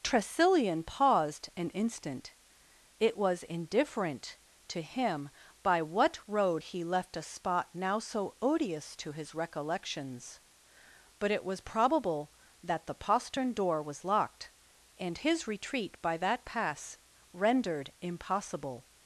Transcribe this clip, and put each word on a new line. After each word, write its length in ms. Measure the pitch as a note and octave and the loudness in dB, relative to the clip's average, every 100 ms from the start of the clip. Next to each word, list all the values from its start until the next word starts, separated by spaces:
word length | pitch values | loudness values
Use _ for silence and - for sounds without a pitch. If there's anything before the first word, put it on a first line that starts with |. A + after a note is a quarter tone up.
Tressilian 800 | - A#3+ - - F4 F#4 G#3+ D#3+ | 4 2 2 6 8 8 4 0
paused 640 | D#3+ - C#4 G3+ D3+ - - | -4 4 6 6 4 -2 -10
an 140 | - E3+ | -4 -4
instant. 640 | F#3 A3+ - E3 B2+ - - - - - - - _ | 0 -2 -2 -8 -8 -12 -20 -20 -20 -20 -20 -20 _
It 180 | A3 G3+ | 2 4
was 260 | G3 F3+ | 0 0
indifferent 920 | - E3+ D#3+ G3+ D4 - F3 B2+ - - - _ - | -4 -6 0 2 2 0 -2 -4 -10 -16 -20 _ -10
to 120 | F3 | -8
him 480 | D#3 B3+ A#3+ D3+ C#3+ - - - | -6 -2 0 -2 -6 -14 -20 -4
by 180 | G3 F3 | 2 2
what 380 | D#3 F3+ D#4 - - | 2 2 2 2 -4
road 360 | G#3 F#3+ D#3+ | 2 2 2
he 240 | - F3+ | -4 -6
left 320 | E3+ F#3 F3+ E3+ | 0 -2 -2 -10
a 60 | |
spot 480 | - - G3 F3 - | -10 -6 -2 0 -2
now 240 | E3+ F#3+ G#3+ | -4 -2 -2
so 360 | - G#3+ F#3+ - | -2 -4 -4 0
odious 520 | B3+ D#4 A#3+ D#3 - - | 0 2 0 -4 -8 -12
to 160 | D#3+ | -10
his 220 | D3 D3 | -8 -8
recollections; 1040 | D#3 E3 D#3+ D3 F3+ - D#3+ C3+ B2 - - - _ - - - - - _ | -4 -4 -4 -2 -4 -4 -8 -8 -10 -12 -18 -20 _ -20 -20 -20 -20 -20 _
but 120 | G#3 | -2
it 140 | G#3 | 0
was 160 | F#3 F#3+ | -2 -8
probable 680 | - A3 B3 D#4 G3+ D3+ D3 - - - | -4 2 4 4 2 -2 -6 -16 -20 -14
that 240 | E3+ E3 - | -4 -4 -4
the 80 | |
postern 580 | - - A#3 - C4+ B3+ | -8 2 2 2 -2 -2
door 300 | A3 F#3 D#3 | 0 0 0
was 220 | D3+ C#3+ | -2 -8
locked, 460 | F3+ G#3 C#3 - - - - _ - - | 0 2 0 -6 -18 -18 -20 _ -20 -6
and 200 | F#3 E3+ | -6 0
his 280 | D4+ E4 - | 2 2 0
retreat 540 | G#3 - C4+ G3 - | -6 -4 -4 -4 -4
by 140 | E3+ E3 | -2 0
that 280 | F#3 B3 | 0 0
pass 540 | - A#3 F3+ C#3+ - - - - - | -2 -2 -2 -4 -12 -16 -20 -20 -20
rendered 600 | F3+ G#3 B3+ G#3+ D3+ C3+ - | 2 4 4 2 -2 -4 -8
impossible. 840 | F3 F3 - F#3+ - E3 C#3+ B2 - _ | -6 -6 -2 -2 -2 -6 -6 -8 -14 _